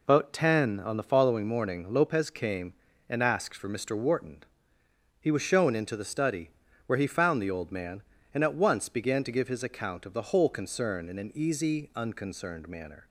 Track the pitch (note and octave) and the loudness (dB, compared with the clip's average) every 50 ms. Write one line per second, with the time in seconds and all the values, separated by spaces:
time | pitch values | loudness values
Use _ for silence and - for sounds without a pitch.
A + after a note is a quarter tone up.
0 | _ - C#3 D3+ - - - - D#3 D#3+ D#3+ D#3 C#3 A2+ G2+ G2 F2+ A2 A2 G#2+ | _ 6 6 6 6 0 -4 2 4 4 6 6 4 2 0 -2 -4 -4 -4 -4
1 | G#2 - C#3 C3 C3+ B2+ A#2 A2 G2+ G#2+ A#2 A#2+ A2+ G2 F2+ F2 E2+ F#2 A2+ C3+ | 0 4 4 6 6 6 4 2 0 -2 -2 -2 -2 -2 -4 -6 -6 -2 2 2
2 | D#3 - D#3+ D#3+ D3+ - _ - B2+ A2 G2 F#2 F2+ F2+ - _ _ _ _ _ | 2 4 2 -2 -2 -2 _ -4 -4 -2 -2 -4 -6 -8 -12 _ _ _ _ _
3 | _ _ B2 A#2 B2 B2 A2+ G2+ - - - - - G2 G#2 G2+ - - A2+ G#2 | _ _ -2 2 2 2 2 0 -4 -10 -14 -12 -8 -8 -8 -8 -6 -6 -4 -2
4 | A#2 C#3+ E3+ - - D#2+ C#2+ D2 - _ _ _ _ _ _ _ _ _ _ _ | 0 0 0 0 -2 -12 -18 -18 -20 _ _ _ _ _ _ _ _ _ _ _
5 | _ _ _ _ _ D#3 D3+ C#3+ - - F#3+ F#3+ F3+ C#3 A2+ A2 G#2+ - A#2 G#2 | _ _ _ _ _ 0 0 0 2 4 4 4 6 4 2 0 -2 -4 -6 -6
6 | G2+ - - - C#3 C3 G#2+ F2 E2+ - _ _ _ _ _ _ _ - C3 C3 | -6 -8 -4 -2 0 0 0 -4 -10 -12 _ _ _ _ _ _ _ 0 2 2
7 | C#3+ C3+ - - E3+ F3 D#3 A#2+ G2 G2 F#2+ F2+ F2 E2 G2 F#2 F2 F2 F#2 G2+ | 2 0 2 2 4 4 4 2 0 0 -2 -2 -4 -6 -6 -6 -6 -6 -8 -12
8 | - _ _ _ _ _ - C#3+ D#3 D3+ - D3+ G3 G#3+ C#3+ G#2 - - - A#2+ | -16 _ _ _ _ _ -2 0 0 0 2 2 2 4 4 2 -2 -4 -6 -2
9 | G#2 B2+ C3 C#3 C3+ B2 A#2+ B2+ B2+ - B2+ A#2 B2+ - - - A#2 G2 F2 F2 | 0 0 0 0 -2 -2 -2 -2 -2 -2 -4 -6 -6 -10 -8 -8 -8 -8 -8 -8
10 | - G2 F2+ A#2 G#2 - - F#3 E3 C#3 - - G2 - - - B2 A2 G2 F2 | -12 -8 -8 -8 -4 2 4 4 4 4 2 -2 -8 -8 -6 -4 -4 -2 -2 -4
11 | E2 E2+ F#2 G2 G2+ G#2+ - D3 D#3 E3 D#3+ C#3 D#3+ D#3 D#3 D3+ D3 - _ A#2 | -6 -8 -8 -8 -8 -8 -6 -4 -2 -2 -2 -2 -2 -2 -2 -4 -6 -8 _ -6
12 | A#2 A2+ G#2 - G#2 G2 F2+ - - F2+ E2+ D#2+ D#2 E2 E2+ E2 D#2+ D2+ - - | -6 -6 -6 -6 -8 -8 -8 -8 -8 -8 -8 -10 -10 -12 -12 -12 -12 -14 -16 -20
13 | - _ | -20 _